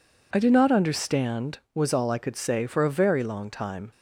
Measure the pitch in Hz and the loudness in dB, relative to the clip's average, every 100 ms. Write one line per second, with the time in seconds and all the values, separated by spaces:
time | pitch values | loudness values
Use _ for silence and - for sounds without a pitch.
0 | _ _ _ 202 240 254 269 233 165 147 | _ _ _ 0 4 6 6 4 2 -2
1 | - 139 123 117 131 - _ 156 147 139 | -2 0 0 -4 -6 -10 _ -2 0 0
2 | 120 117 - 113 - 117 123 156 151 139 | 0 -2 -4 -6 -2 -2 -2 0 0 2
3 | 196 151 113 104 104 - 104 95 104 _ | 2 2 -2 -6 -8 -8 -8 -8 -12 _